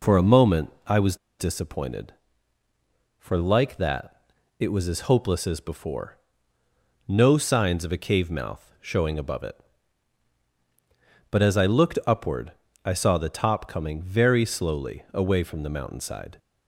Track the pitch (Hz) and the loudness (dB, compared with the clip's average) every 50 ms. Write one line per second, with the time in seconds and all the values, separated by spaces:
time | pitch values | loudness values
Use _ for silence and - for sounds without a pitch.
0 | - 110 101 92 90 101 123 131 127 107 87 80 73 - - _ _ - 104 107 | 4 4 4 4 6 6 6 6 6 6 4 0 -2 -6 -12 _ _ 0 0 2
1 | 98 98 90 _ _ _ _ _ - 90 - - 90 - - 78 71 64 58 50 | 2 0 -2 _ _ _ _ _ -6 -6 -4 -6 -10 -8 -6 -8 -8 -6 -8 -10
2 | 55 - - _ _ _ _ _ _ _ _ _ _ _ _ _ _ _ _ _ | -12 -14 -20 _ _ _ _ _ _ _ _ _ _ _ _ _ _ _ _ _
3 | _ _ _ _ _ - 95 87 85 90 101 117 139 135 - - 92 73 67 - | _ _ _ _ _ -2 0 0 2 2 2 2 2 0 -2 -4 -2 -2 -2 -4
4 | - - _ _ _ _ _ _ _ _ _ _ 117 - 101 98 87 90 85 - | -8 -14 _ _ _ _ _ _ _ _ _ _ -4 -2 -2 -2 -2 -4 -6 -6
5 | - - 131 120 - 101 90 - - 92 82 - _ - 80 - - 80 69 55 | 2 2 2 2 2 0 -2 -2 -2 -4 -6 -6 _ -12 -12 -10 -10 -8 -8 -8
6 | 50 - - _ _ _ _ _ _ _ _ _ _ _ _ _ _ _ _ _ | -10 -12 -16 _ _ _ _ _ _ _ _ _ _ _ _ _ _ _ _ _
7 | _ - 98 107 120 135 151 151 - - 139 120 104 90 87 85 85 82 90 85 | _ -2 4 6 6 6 6 4 2 0 0 2 2 2 0 0 -2 -4 -6 -6
8 | - - 104 95 90 82 85 71 60 50 - - _ _ _ _ - - - 95 | -2 0 2 2 2 0 -4 -6 -6 -8 -10 -14 _ _ _ _ -14 -4 -2 0
9 | 82 78 78 76 71 69 67 - 67 50 - _ _ _ _ _ _ _ _ _ | 0 0 -2 -4 -4 -6 -6 -6 -8 -10 -12 _ _ _ _ _ _ _ _ _
10 | _ _ _ _ _ _ _ _ _ _ _ _ _ _ _ _ _ _ _ _ | _ _ _ _ _ _ _ _ _ _ _ _ _ _ _ _ _ _ _ _
11 | _ _ _ _ _ _ - 104 104 104 92 104 92 95 110 127 131 127 - - | _ _ _ _ _ _ 2 2 4 4 4 4 2 4 4 4 2 2 0 -4
12 | - - 113 - - 90 69 60 58 - - _ _ _ _ _ _ 95 92 - | 0 0 -2 -2 -2 -6 -6 -6 -8 -12 -16 _ _ _ _ _ _ -6 -4 0
13 | - 110 90 82 80 78 - - - 110 107 - - - - 90 78 78 78 80 | 2 2 2 2 0 -4 -4 -2 -2 -2 -2 -2 -6 -10 -8 -8 -6 -6 -8 -8
14 | 87 92 95 113 117 123 123 120 113 - - - 92 82 78 71 67 58 52 - | -10 -4 0 2 4 4 4 2 0 -2 -4 -4 -4 -4 -4 -4 -6 -10 -12 -14
15 | - _ - 98 95 92 98 90 85 - - 78 73 73 73 71 65 - - 60 | -18 _ -4 -4 0 0 0 0 0 -4 -8 -8 -6 -6 -6 -6 -8 -8 -10 -12
16 | - - 55 50 50 50 - _ _ _ _ _ _ | -10 -10 -12 -12 -12 -16 -18 _ _ _ _ _ _